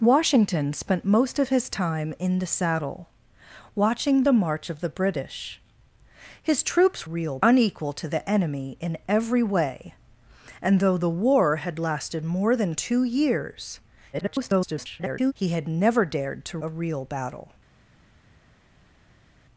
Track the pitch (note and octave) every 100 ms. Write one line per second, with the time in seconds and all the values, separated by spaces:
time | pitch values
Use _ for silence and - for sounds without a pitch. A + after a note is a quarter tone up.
0 | A3+ C#4 D#4+ B3 G#3 E3 C#3+ D3+ - F3+
1 | F#3+ G#3+ C4 - C4+ C4 - - F3 D#3+
2 | D#3 - F#3 F#3 F3+ - E3+ D#3+ C#3+ -
3 | F3 _ _ _ - - - - G#3+ A#3+
4 | C#4+ C4+ C4 A#3+ E3+ D#3 - D3+ E3 -
5 | F#3+ - - - - - _ _ _ _
6 | _ - - - - D4 - - F#4 -
7 | - E3 D#3+ C3 A3+ B3+ A3 - D3 C#3+
8 | D3+ D#3 - G#3 E3 C#3 C3+ - E3+ D#3+
9 | - G#3+ A3+ B3 A3+ G3 C#3+ B2+ E3+ -
10 | _ _ _ - - - F#3+ G3 G3 F#3
11 | E3+ E3+ A#3 C#4 E3 D3+ D#3+ D#3+ E3 D3+
12 | - D#3+ D#3 F3+ G#3 A#3+ F#3+ D#3+ - B3
13 | B3+ B3 D4+ F3 - - - - _ _
14 | - D3+ F#3 - - G3 F3+ D3+ - -
15 | E3+ - C4 - F#3 E3 D3+ D#3+ G#3 A#3+
16 | F3 D3+ C#3 C3 - D#3+ D#3 D#3+ E3+ D3
17 | C3 C#3 B2+ B2 - _ _ _ _ _
18 | _ _ _ _ _ _ _ _ _ _
19 | _ _ _ _ _